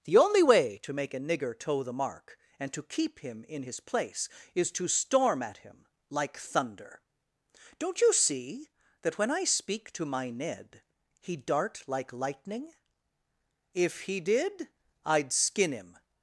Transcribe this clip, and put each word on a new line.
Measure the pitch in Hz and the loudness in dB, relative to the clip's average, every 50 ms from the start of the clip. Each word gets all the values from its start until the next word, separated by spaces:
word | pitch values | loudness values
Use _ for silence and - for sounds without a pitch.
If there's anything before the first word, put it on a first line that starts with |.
| _ | _
The | - 160 | 8 8
only | 226 339 415 415 403 | 8 8 8 8 6
way | 349 277 233 185 139 113 101 - | 8 10 8 8 6 4 -4 -8
to | - - 143 | -10 -8 -4
make | 143 139 131 - | -4 -4 -4 -6
a | 131 | -6
nigger | 135 151 170 156 143 123 113 | -2 -2 -2 -2 -2 -6 -6
toe | _ - 160 147 135 131 | _ -4 -2 -2 -2 -2
the | 123 120 | -4 -4
mark, | 135 139 151 165 160 _ - - _ _ _ _ _ | -4 -4 -4 -4 -10 _ -20 -20 _ _ _ _ _
and | 139 135 - | -8 -8 -8
to | 156 - | -10 -10
keep | _ - - 320 - _ - | _ -4 -4 -4 -4 _ -10
him | - 127 113 110 117 | -12 -12 -12 -12 -14
in | - 156 143 | -10 -10 -8
his | 131 127 117 - | -8 -8 -10 -12
place, | _ - - 233 156 101 - - - - - - - - _ | _ -2 -2 -2 -2 -2 -6 -8 -10 -10 -10 -20 -20 -6 _
is | 175 175 - | -2 -2 -2
to | - - 180 | -2 -4 -4
storm | 170 - - - _ 262 262 262 240 170 131 | -2 -2 -2 0 _ 2 4 4 4 0 0
at | 120 107 107 - | -4 -8 -10 -14
him | - 104 101 - _ _ _ _ _ _ | -20 -20 -20 -20 _ _ _ _ _ _
like | 139 147 147 - - | -4 -4 -4 -4 -6
thunder. | - - - - 160 135 117 104 95 101 - - - _ _ _ _ _ _ _ _ _ _ _ - - - - _ | -14 -14 0 0 0 0 0 -8 -14 -16 -18 -18 -20 _ _ _ _ _ _ _ _ _ _ _ -20 -20 -20 -10 _
Don't | 302 370 359 - | -6 -6 0 4
you | 466 466 | 4 4
see | - - - - 147 131 123 131 190 269 302 _ _ _ _ _ _ _ | 6 4 2 2 0 -4 -6 -8 -10 -12 -12 _ _ _ _ _ _ _
that | - 165 156 - | -4 -4 0 0
when | 208 233 | 0 0
I | 302 370 370 | 0 0 0
speak | - - - - - 196 226 _ - | 0 0 0 0 -4 -6 -6 _ -14
to | - - 165 | -8 -6 -4
my | 143 135 127 131 123 | -2 -2 -4 -4 -4
Ned, | 117 120 147 170 120 98 90 _ - - _ _ _ _ _ _ _ _ | -6 -6 -6 -6 -6 -8 -12 _ -20 -20 _ _ _ _ _ _ _ _
he | - - 175 | -10 -8 -8
dart | 143 120 - 147 147 180 220 - - - | -8 -2 0 0 0 0 -2 -6 -12 -8
like | - 131 135 127 - | -4 -4 -4 -4 -6
lightning? | 123 120 127 135 143 _ _ 196 208 240 294 330 320 _ _ _ _ _ _ _ _ _ _ _ _ _ _ _ _ _ _ _ _ | -6 -6 -4 -4 -6 _ _ -10 -8 -8 -10 -12 _ _ _ _ _ _ _ _ _ _ _ _ _ _ _ _ _ _ _ _ _
If | 180 175 165 - - | 0 0 0 0 -6
he | - - 190 190 | -6 -6 -6 -4
did, | 156 185 214 254 330 392 403 359 302 - _ _ _ _ _ _ _ | 0 2 2 2 2 -2 -4 -8 -12 -14 _ _ _ _ _ _ _
I'd | 156 156 151 143 127 | 2 2 2 2 0
skin | - - - - - - 190 165 | 0 0 0 0 2 2 2 2
him." | 135 107 92 87 - - _ _ _ _ | 0 -6 -10 -16 -20 -20 _ _ _ _